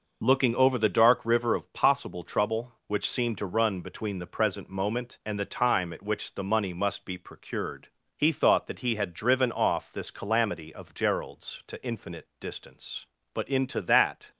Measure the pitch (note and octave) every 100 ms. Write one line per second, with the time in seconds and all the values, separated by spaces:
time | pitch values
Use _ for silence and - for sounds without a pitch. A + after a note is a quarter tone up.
0 | _ _ A2+ C3+ B2 A#2 C3 B2+ G#2 G2+
1 | A2+ B2 A2+ A#2 A#2+ G2 - - C3+ C#3
2 | G#2 F2 F2 A2 G#2 A2+ B2+ _ _ G#2
3 | - - A#2+ G#2+ G2 G#2 A2+ F#2 F2 -
4 | G#2+ F#2+ F2 - G#2+ F#2+ - F#2+ G2+ A#2
5 | B2 - - G#2 G2 - B2 G#2+ F2 E2
6 | G2+ G#2+ - - F#2+ A2 G2 F2 G2+ -
7 | - F2+ - D#2+ - A2 F2 C#2 - _
8 | _ _ D#3 - A#2+ F#2+ - - B2 G#2+
9 | G2 E2+ A2+ B2+ B2+ A2 G#2+ E2+ - G2+
10 | - - G2+ A2+ A2 E2 D#2+ - E2+ -
11 | A2 F#2+ C#2 C#2 - - - G2+ B2+ A#2
12 | F#2+ E2+ - _ F#2 - - C#2 - -
13 | - _ _ - G#2+ C3+ C3 A2+ F2+ A#2+
14 | E2+ C#2+ -